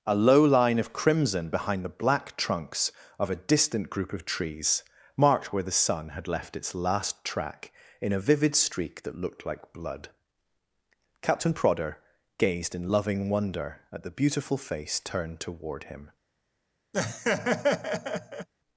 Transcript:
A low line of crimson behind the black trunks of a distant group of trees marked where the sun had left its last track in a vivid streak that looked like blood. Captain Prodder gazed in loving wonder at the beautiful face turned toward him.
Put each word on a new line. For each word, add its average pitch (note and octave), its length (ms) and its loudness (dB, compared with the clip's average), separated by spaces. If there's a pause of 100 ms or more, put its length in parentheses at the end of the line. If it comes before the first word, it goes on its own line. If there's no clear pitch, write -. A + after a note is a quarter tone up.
A G#2 80 4
low B2+ 280 8
line B2 360 6
of - 140 -2
crimson G#2 560 2
behind F#2 360 -2
the F2 120 -8
black C3 420 0
trunks - 560 -2 (260)
of G2+ 100 0
a F#2+ 60 0
distant A#2+ 540 2
group F#2+ 240 -4
of E2 120 -6
trees D#2 600 -4 (320)
marked C#3 340 4
where G2 120 0
the F2+ 100 -4
sun D#2 360 0
had E2 200 -8
left E2 260 -4
its - 180 -8
last F#2 520 -2
track - 480 -6 (280)
in G2+ 120 0
a G2 60 2
vivid C#3+ 380 4
streak - 480 -2
that D#2 140 -8
looked - 300 -8
like D2+ 260 -8
blood. D2+ 380 -8 (1120)
Captain E3 320 0
Prodder E2+ 420 0 (400)
gazed F2 380 0
in F2+ 180 -2
loving G2+ 400 0
wonder F2+ 520 -2 (100)
at - 100 -8
the F#2 80 -8
beautiful C#3+ 480 0
face - 400 -6
turned E2 400 -6
toward D#2+ 460 -8
him. C#2+ 260 -14 (2750)